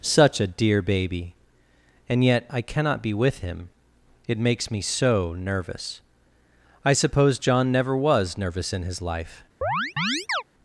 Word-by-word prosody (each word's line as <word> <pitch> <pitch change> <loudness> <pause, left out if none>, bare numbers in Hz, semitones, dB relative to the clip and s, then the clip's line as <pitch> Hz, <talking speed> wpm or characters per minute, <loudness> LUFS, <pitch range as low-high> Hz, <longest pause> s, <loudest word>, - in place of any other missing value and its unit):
Such 145 -7 +5
a 105 - +1
dear 100 +3 +2
baby! 90 -2 -3 0.7
And 125 +1 +3
yet 120 -2 +4
I 120 -2 -3
cannot 150 +6 -2
be 110 -2 -2
with 125 +6 +1
him, 90 -1 -10 0.6
it 115 - -2
makes 120 0 0
me 105 -3 -4
so 95 -5 +1
nervous. 95 0 -6 0.8
I 140 - +5
suppose 140 -2 +4
John 130 0 +2
never 130 +1 +1
was 110 - +2
nervous 90 -1 -4
in 95 - -4
his 90 0 -7
life. 85 -2 -8
110 Hz, 140 wpm, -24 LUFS, 90-130 Hz, 0.8 s, Such